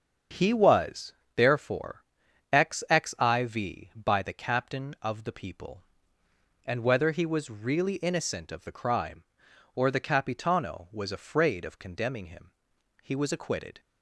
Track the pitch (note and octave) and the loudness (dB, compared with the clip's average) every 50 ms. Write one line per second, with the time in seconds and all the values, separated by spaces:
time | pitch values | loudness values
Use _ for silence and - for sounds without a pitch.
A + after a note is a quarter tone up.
0 | _ _ _ _ _ _ - - F3+ G3+ A#3+ A3+ G#3 E3+ B2 F#2+ D#2+ - - - | _ _ _ _ _ _ 0 2 2 2 4 6 8 8 8 6 4 -2 -10 -12
1 | - - _ _ _ _ _ - A#2+ C3 D3 C#3 - - G#2 - - - - - | -16 -16 _ _ _ _ _ 4 6 6 6 4 0 -6 -8 -6 -6 -10 -14 -16
2 | _ _ _ _ _ _ _ _ _ _ - C#3 D#3+ - - - - - E3 D#3+ | _ _ _ _ _ _ _ _ _ _ 4 4 4 4 -2 -10 0 2 2 2
3 | - - - - - A#2+ A#2 B2 B2+ A#2 A2 A#2 G2+ E2+ D#2+ - - G2+ _ A2+ | 2 -2 -2 0 2 2 4 2 0 -2 -4 -6 -6 -6 -8 -12 -18 -20 _ -4
4 | G#2 A#2+ G#2 G2 G2 F#2+ F2 - - - B2 B2 - _ - C3+ C3+ C#3 D3+ _ | 0 2 2 2 0 -4 -10 -8 -4 -2 -2 -2 -2 _ -10 -8 -8 -10 -12 _
5 | - A2 A2 G#2+ A2+ A#2+ - - - F#2+ F2 - - D2+ - F#2+ - _ _ _ | -6 -6 -6 -4 -8 -12 -10 -10 -12 -12 -12 -12 -14 -14 -14 -16 -20 _ _ _
6 | _ _ _ _ _ _ _ _ _ _ _ _ _ - B2 A#2+ A2+ B2 B2+ C3 | _ _ _ _ _ _ _ _ _ _ _ _ _ -6 -6 0 4 4 4 4
7 | D3+ D#3+ D3+ E3 E3+ D#3+ D#3+ D#3 C#3+ - A2 G#2 G#2+ B2 C#3+ E3+ F#3 G3 G3 - | 4 0 0 0 -2 0 -2 -4 -4 -6 -14 -6 -2 -2 0 0 0 -2 -4 -2
8 | - F3 F3+ E3+ - - - F2+ E2 - - D#2 _ - - - - B2 A#2+ G#2+ | -2 -2 -2 -2 -2 -4 -6 -6 -8 -10 -12 -10 _ -14 -14 -6 -2 0 0 0
9 | E2 C#2+ - - _ _ _ _ _ _ - - _ _ _ C3 B2+ C3+ C3 C3+ | -2 -4 -10 -16 _ _ _ _ _ _ -20 -20 _ _ _ 0 0 2 0 0
10 | - - D#3 C3+ - - B2 - - F3 F3+ F3+ C3 E2+ D2 - F2 F2+ G#2+ G#2 | -2 2 0 0 0 0 -8 -2 0 0 0 0 0 -4 -8 -10 -14 _ -8 -8
11 | G2+ F#2+ G2 - - - - D3 E3 D#3 G#2 F2 D#2+ D#2+ - _ - F#2 F2 - | -6 -6 -6 -10 -12 -2 0 2 2 2 0 -2 -8 -10 -12 _ -14 -12 -6 -4
12 | G#2+ B2+ C3+ A2+ F#2 E2 E2+ - - - _ _ _ _ _ _ _ _ _ _ | -4 -4 -4 -6 -10 -12 -16 -20 -20 -20 _ _ _ _ _ _ _ _ _ _
13 | _ - C3+ C3+ D3 C#3 E3+ - - - A2 D#2+ - - - - _ _ _ _ | _ -6 -2 -2 -2 -2 -4 -6 -4 -4 -4 -4 -4 -10 -16 -20 _ _ _ _